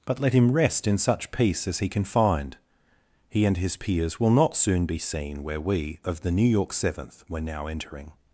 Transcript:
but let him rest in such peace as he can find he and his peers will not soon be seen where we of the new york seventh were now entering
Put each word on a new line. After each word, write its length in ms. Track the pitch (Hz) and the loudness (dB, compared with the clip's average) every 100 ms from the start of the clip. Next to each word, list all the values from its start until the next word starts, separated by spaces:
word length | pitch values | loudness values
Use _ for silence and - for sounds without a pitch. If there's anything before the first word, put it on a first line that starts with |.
but 140 | - 127 | -4 0
let 140 | 139 | 4
him 180 | 127 120 | 6 6
rest 360 | 147 151 - 107 | 4 2 0 0
in 100 | 101 | 0
such 340 | - 113 - | 0 -2 -4
peace 360 | - 113 82 - | 0 0 0 -4
as 120 | 87 | -4
he 100 | 95 | -2
can 140 | 101 | -2
find 540 | 98 117 107 78 69 - _ _ _ _ _ _ _ | 0 2 4 2 -4 -14 _ _ _ _ _ _ _
he 160 | 104 | 2
and 120 | 104 90 | 2 2
his 200 | 92 - | -2 -4
peers 420 | - 87 82 - | -2 -2 -2 0
will 120 | 113 | 4
not 240 | 120 156 | 4 4
soon 300 | - - 90 | 0 0 2
be 120 | 85 82 | 0 -4
seen 460 | - 80 73 71 | -6 -6 -8 -8
where 180 | 73 78 | -8 -6
we 380 | 82 95 76 - | -2 -2 -4 -6
of 180 | - 82 | -8 -4
the 100 | 92 | -2
new 160 | 90 120 | 2 4
york 260 | 107 92 | 2 0
seventh 500 | - 92 76 64 - - | -2 -4 -4 -14 -18 -10
were 120 | 82 | -8
now 260 | 80 76 76 | -6 -6 -6
entering 440 | 78 - 71 76 - _ | -8 -10 -14 -16 -20 _